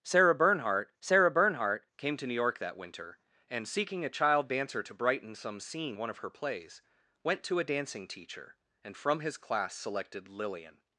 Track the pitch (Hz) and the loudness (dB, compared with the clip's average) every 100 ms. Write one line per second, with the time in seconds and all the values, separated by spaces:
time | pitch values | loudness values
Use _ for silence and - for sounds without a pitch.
0 | - 180 180 147 170 190 113 98 104 _ | 4 6 6 8 4 4 2 0 -2 _
1 | - 190 175 151 202 143 104 107 _ - | 4 6 6 6 4 2 0 0 _ -6
2 | 139 147 131 120 120 - 90 90 87 85 | -4 -2 -2 0 0 0 -8 -8 -12 -12
3 | 87 - _ _ _ 120 110 208 202 190 | -14 -16 _ _ _ -6 -4 -4 -4 -4
4 | 147 - 151 147 131 131 135 120 - 101 | -6 2 4 4 2 -2 -2 -6 -8 0
5 | 123 131 110 107 117 104 - 165 156 101 | 0 0 -6 -10 -10 -8 -10 -8 -8 -6
6 | 113 104 98 - 143 104 80 - _ _ | -8 -6 -10 -6 -6 -6 -10 -20 _ _
7 | _ _ 156 190 - 175 151 143 139 110 | _ _ -2 -2 0 -2 0 -2 -4 -10
8 | 92 - 82 - 67 - _ _ 104 98 | -12 -14 -14 -16 -16 -20 _ _ -16 -4
9 | 139 156 151 - - 110 95 - 110 101 | -2 0 -2 -8 -4 -2 -2 -6 -6 -4
10 | 95 101 95 98 107 90 80 76 _ | -6 -10 -12 -6 -6 -6 -12 _ _